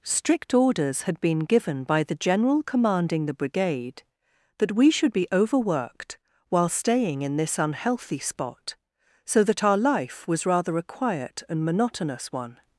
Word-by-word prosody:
Strict 320 -3 0
orders 205 - +3
had 180 -4 -4
been 165 -2 +1
given 160 - +1
by 155 +3 +2
the 160 +3 -5
General 225 - +2
commanding 180 - +1
the 150 - -4
Brigade 140 -4 -4 0.5
that 215 -1 0
we 250 +8 +7
should 315 -4 +2
be 185 -4 -1
overworked 190 - 0 0.3
while 175 -1 +3
staying 230 - 0
in 140 +1 -3
this 155 +2 -1
unhealthy 195 +11 -2
spot, - - -6 0.5
so 220 - +4
that 215 0 0
our 200 -1 +5
life 240 - -1
was 165 0 -1
rather 175 -2 +1
a 170 - -2
quiet 175 - -5
and 160 -1 -2
monotonous 170 - -2
one. 125 -3 -9
175 Hz, 155 wpm, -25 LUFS, 155-230 Hz, 0.5 s, we